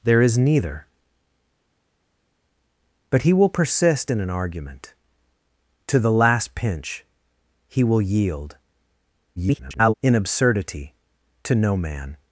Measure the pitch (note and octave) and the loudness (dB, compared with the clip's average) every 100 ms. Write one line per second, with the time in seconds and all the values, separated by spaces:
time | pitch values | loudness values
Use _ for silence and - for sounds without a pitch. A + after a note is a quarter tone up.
0 | A#2 A#2 B2 A#2 C3 D3+ E2+ C#2+ - _ | 4 4 4 4 2 2 0 -10 -18 _
1 | _ _ _ _ _ _ _ _ _ _ | _ _ _ _ _ _ _ _ _ _
2 | _ _ _ _ _ _ _ _ _ _ | _ _ _ _ _ _ _ _ _ _
3 | _ C3 D#3 F#3 G3 - E3 - E3+ D3 | _ 0 2 4 2 2 -2 2 0 0
4 | - A2+ F#2 F2+ F2+ E2 C#2+ C2+ - _ | -2 -4 -2 -4 -4 -6 -12 -16 -20 _
5 | _ _ _ _ _ _ _ _ - C3+ | _ _ _ _ _ _ _ _ -2 0
6 | A2 A2+ A#2 A#2+ - - A#2 D#2+ - - | 2 4 4 2 -4 -6 -6 -6 -10 -16
7 | _ _ _ _ _ _ _ C3 A#2 A2+ | _ _ _ _ _ _ _ -2 2 2
8 | G2 G#2 G2 D2 D2 - _ _ _ _ | 2 0 0 -4 -12 -18 _ _ _ _
9 | _ _ _ F2 F#2 - - - A2+ A2 | _ _ _ -6 -2 -2 -6 -2 0 0
10 | C3 A#2 F#2 - B2+ G#2 - D2 C#2 _ | 0 0 0 0 0 0 -4 -12 -16 _
11 | _ _ _ _ - A#2+ G#2+ G2 E2 C#2+ | _ _ _ _ -2 0 0 -2 -4 -8
12 | C#2 D2 _ | -12 -16 _